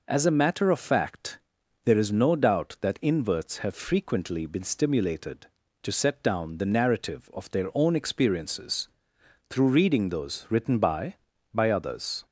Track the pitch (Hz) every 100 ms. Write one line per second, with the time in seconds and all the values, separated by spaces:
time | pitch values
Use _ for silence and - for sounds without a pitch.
0 | - 143 165 151 147 - 196 170 - 120
1 | 73 - - - _ _ _ _ - 107
2 | 104 104 131 165 127 92 76 - 98 -
3 | 156 156 107 82 - - 104 - - 190
4 | - 110 85 85 78 92 92 - 147 135
5 | 92 80 76 65 - _ _ _ - -
6 | 143 - 120 90 80 82 98 113 123 113
7 | - 127 - - - 98 92 139 160 165
8 | - - 123 87 78 - - - - _
9 | _ _ _ _ _ 131 135 139 190 135
10 | 95 82 71 - - 110 - 120 98 78
11 | 139 - _ _ _ 110 110 98 78 60
12 | - - -